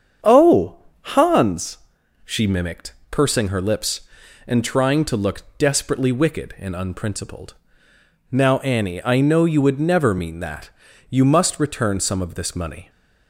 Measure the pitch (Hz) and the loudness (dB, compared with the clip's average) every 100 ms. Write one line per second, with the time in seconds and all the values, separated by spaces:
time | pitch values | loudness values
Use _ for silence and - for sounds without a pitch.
0 | _ _ 208 254 339 123 80 - - _ | _ _ 6 8 8 6 2 -8 -20 _
1 | - - 339 311 113 85 - - _ _ | -2 2 4 4 2 -2 -8 -14 _ _
2 | _ _ - - 104 92 87 85 - - | _ _ -10 -2 0 0 -4 -8 -16 -20
3 | _ - 143 - 98 95 95 110 - - | _ -2 0 0 -2 -2 -2 -2 -4 -8
4 | - - - - - 120 117 135 131 147 | -14 -20 -20 -20 -2 -2 0 0 0 0
5 | 151 113 98 - - _ 143 139 - 139 | -2 -2 -2 -4 -16 _ 0 0 -4 -2
6 | 131 123 160 - 65 - 95 87 92 92 | -2 0 -2 -2 -14 -12 -10 -6 -8 -6
7 | 110 98 - - - _ _ _ _ _ | -6 -6 -12 -14 -18 _ _ _ _ _
8 | _ _ _ 127 135 131 135 120 98 87 | _ _ _ 0 2 2 0 -2 -2 -4
9 | 123 127 143 160 170 151 139 135 160 180 | -2 2 4 2 2 2 2 0 0 2
10 | 135 92 82 82 85 73 - _ - - | 2 0 -4 -8 -10 -12 -16 _ -20 -20
11 | _ 127 131 160 185 - 147 - 110 95 | _ 2 4 4 0 -2 -6 -2 -2 -2
12 | - 98 87 90 85 87 82 82 - _ | -4 -4 -6 -8 -8 -8 -10 -12 -20 _
13 | _ _ | _ _